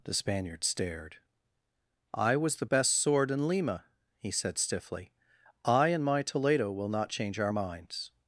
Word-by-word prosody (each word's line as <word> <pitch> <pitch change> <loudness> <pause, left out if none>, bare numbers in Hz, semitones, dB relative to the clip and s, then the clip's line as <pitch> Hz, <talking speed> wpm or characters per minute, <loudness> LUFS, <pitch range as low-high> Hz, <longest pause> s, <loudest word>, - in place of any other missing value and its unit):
The - - -9
Spaniard 90 -5 -2
stared. 80 -4 -2 1.0
"I 115 +4 +2
was 150 +1 +1
the - - -5
best 135 -1 +4
sword 140 -2 +4
in 145 +3 0
Lima," 185 0 -1 0.3
he - - -9
said - - -2
stiffly. - - -3 0.5
"I 130 +6 +5
and 170 -3 0
my 140 0 +2
Toledo 145 -7 +1
will 100 +1 -5
not 110 0 -2
change 105 -1 -4
our 105 0 0
minds." 90 -8 -6
120 Hz, 160 wpm, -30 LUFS, 100-145 Hz, 1.0 s, I